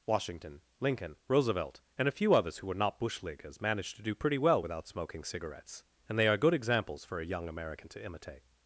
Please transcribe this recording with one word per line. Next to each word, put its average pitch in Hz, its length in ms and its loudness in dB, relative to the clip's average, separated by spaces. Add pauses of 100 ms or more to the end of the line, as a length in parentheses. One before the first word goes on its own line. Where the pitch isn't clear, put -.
Washington, 85 560 -2 (180)
Lincoln, 117 360 -2 (120)
Roosevelt, 110 540 2 (160)
and 131 120 0
a - 40 0
few 208 220 4
others 87 240 4
who 98 80 -8
were 92 80 -2
not 101 240 0
bush - 240 -4
leaguers 76 380 -10
managed 104 360 -2
to 104 60 -18
do 107 120 -2
pretty 143 240 0
well 139 240 4
without 82 260 -6
smoking 82 380 -8
cigarettes, - 600 -10 (240)
and 110 100 0
they 110 100 6
are 107 80 6
good 101 180 4
examples 110 500 0
for 90 140 -6
a 82 60 -4
young 85 240 -4
American 80 400 -8
to 107 160 -12
imitate. 80 380 -12 (220)